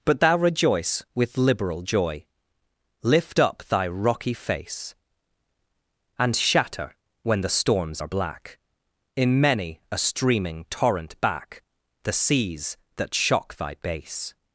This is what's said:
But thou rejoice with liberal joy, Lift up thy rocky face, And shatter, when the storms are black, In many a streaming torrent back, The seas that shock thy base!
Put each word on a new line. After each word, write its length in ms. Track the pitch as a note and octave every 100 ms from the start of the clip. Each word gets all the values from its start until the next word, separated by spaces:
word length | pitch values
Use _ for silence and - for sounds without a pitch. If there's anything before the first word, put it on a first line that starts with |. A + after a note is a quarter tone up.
But 160 | - D3
thou 180 | D#3+ E3+
rejoice 640 | F3 E3 D3+ F#2 - - -
with 220 | - A#2+ -
liberal 440 | C3 A2+ F#2+ E2
joy, 440 | F2+ G#2 E2+ D2+ _ _ _ _ _ _ _ _
Lift 360 | A2+ D#3 - -
up 240 | B2+ - -
thy 180 | G2+ F#2
rocky 460 | F2+ A2 A#2 B2+
face, 640 | A#2+ - E2 - - - _ _ _ _ _ _ _ _ _ _ _ _ -
And 180 | B2
shatter, 600 | A2+ - E3 - - C#2 _ _ _
when 180 | A2+ G#2
the 80 | F#2
storms 520 | - - G2+ D#2+ D#2
are 100 | D2+
black, 520 | F#2+ F2 - - - _ _ _ _ _ -
In 240 | B2+ C3
many 400 | C#3+ A#2 E2+ E2 _
a 80 | F#2
streaming 680 | - - B2+ A#2 F2+ D#2+ -
torrent 500 | - B2 F#2 D#2+ -
back, 420 | A2+ D#2 - - _ _ _ _
The 80 | -
seas 640 | - - C#3+ G2+ D#2 - - _ -
that 180 | G2+
shock 420 | - - C3+ - -
thy 200 | D2+ D2
base! 540 | F2 D#2+ - - - _ _